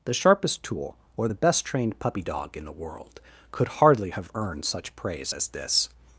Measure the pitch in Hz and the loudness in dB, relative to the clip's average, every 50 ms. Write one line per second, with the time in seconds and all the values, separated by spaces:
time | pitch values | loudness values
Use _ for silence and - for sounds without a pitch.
0 | _ - 120 - - 185 196 202 - 165 - - - - - 76 69 73 - _ | _ -2 -4 6 8 8 8 8 4 -4 -4 -6 -6 -6 -6 -4 -6 -8 -10 _
1 | _ _ _ - 110 113 107 - - 170 165 - - - - 135 120 113 98 - | _ _ _ -4 -4 -4 -2 2 2 4 4 2 -2 -2 -2 -2 -2 -2 -4 -2
2 | - 123 - 101 82 - 76 73 73 76 - - 78 76 73 80 82 80 - - | -4 -4 -4 -4 -6 -6 -6 -6 -8 -10 -12 -12 -12 -12 -12 -12 -12 -12 -12 -14
3 | - - _ - - - - - - _ - - 123 - - - 151 156 143 107 | -16 -18 _ -20 -20 -20 -20 -20 -20 _ -2 -2 -2 -2 4 6 8 8 8 6
4 | 101 90 - 104 90 85 - 110 107 98 80 73 - - - 90 - - _ - | 2 -6 -6 -8 -10 -8 -6 -6 -4 -4 -6 -6 -6 -6 -6 -6 -8 -12 _ -8
5 | - 101 82 69 67 - - 69 - - - 73 67 - - - - - - - | -6 -6 -6 -4 -6 -6 -6 -6 -6 -6 -6 -10 -6 0 0 0 0 0 -8 -20
6 | - - - | -20 -20 -20